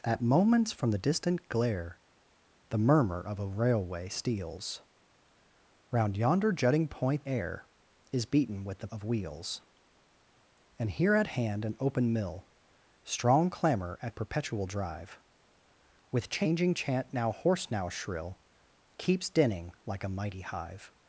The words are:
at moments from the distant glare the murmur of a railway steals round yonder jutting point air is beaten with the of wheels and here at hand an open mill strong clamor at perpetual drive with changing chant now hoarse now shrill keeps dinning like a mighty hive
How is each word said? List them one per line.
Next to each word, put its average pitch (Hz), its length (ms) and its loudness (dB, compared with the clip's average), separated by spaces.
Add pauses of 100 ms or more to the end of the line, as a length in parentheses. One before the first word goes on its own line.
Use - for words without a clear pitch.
at 113 160 0
moments 202 520 4
from - 180 0
the 104 80 2
distant 165 500 -2
glare 107 520 -2 (680)
the 110 100 0
murmur 113 420 4
of 104 180 -8
a 101 60 -4
railway 95 640 0
steals 90 720 -6 (1080)
round 107 260 2
yonder 180 340 2
jutting 151 360 4
point 139 400 -2
air 90 400 -4 (460)
is 123 120 0
beaten 113 380 0
with 98 160 -6
the - 140 -8
of 98 120 -8
wheels 90 580 -4 (1160)
and 110 140 -2
here 202 240 4
at 208 120 2
hand 110 380 -2
an 107 140 -4
open 131 320 2
mill 95 340 -2 (580)
strong 147 460 4
clamor 101 500 0
at 117 140 -6
perpetual 110 540 -4
drive 90 500 -6 (920)
with 123 180 -2
changing 170 460 2
chant 131 400 -2
now 117 180 0
hoarse 180 400 0
now 98 160 -2
shrill 87 520 -6 (580)
keeps - 320 -2
dinning 92 420 2 (140)
like 98 180 -6
a 98 60 -4
mighty 95 320 -4
hive 90 500 -10 (160)